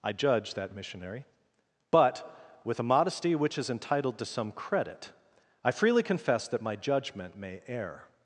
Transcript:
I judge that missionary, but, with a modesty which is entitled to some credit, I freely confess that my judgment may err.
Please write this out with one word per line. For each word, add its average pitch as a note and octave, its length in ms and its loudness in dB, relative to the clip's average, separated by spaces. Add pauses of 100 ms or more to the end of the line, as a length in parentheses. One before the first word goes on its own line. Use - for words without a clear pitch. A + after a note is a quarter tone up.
I G#2+ 100 -2
judge A2 420 2
that G2 200 -8
missionary, G2 500 -10 (640)
but, - 720 2
with A#2 160 -2
a A#2+ 60 -2
modesty E3+ 500 4
which D3 220 0
is C3 120 -4
entitled C3 500 -2
to A#2 60 -4
some G#2+ 260 -6
credit, - 600 -4 (520)
I B2 80 4
freely A#3 320 4
confess D3 440 0
that A#2 140 -2
my A2 140 -4
judgment G#2 640 -4
may F#2+ 300 -10
err. G2 400 -8 (180)